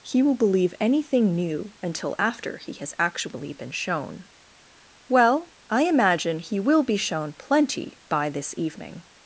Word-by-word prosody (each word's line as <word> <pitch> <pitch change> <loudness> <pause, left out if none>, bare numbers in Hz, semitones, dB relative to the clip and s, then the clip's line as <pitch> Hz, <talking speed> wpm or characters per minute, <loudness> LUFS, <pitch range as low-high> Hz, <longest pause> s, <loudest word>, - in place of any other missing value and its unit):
He 255 0 +2
will 280 -1 +4
believe 190 -7 +2
anything 250 - +2
new 175 +3 -4
until 170 -3 -5
after 230 +4 -2
he - - -12
has - - -9
actually - - -2
been - - -13
shown. - - -4 0.8
Well, 260 +6 +4 0.2
I 240 +6 +3
imagine 180 - +3
he 175 +5 -4
will 300 +9 +4
be 225 -6 0
shown 155 -7 -3
plenty 285 - 0
by 150 -2 0
this 145 -1 -6
evening." 160 -2 -7
215 Hz, 150 wpm, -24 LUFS, 170-260 Hz, 0.8 s, will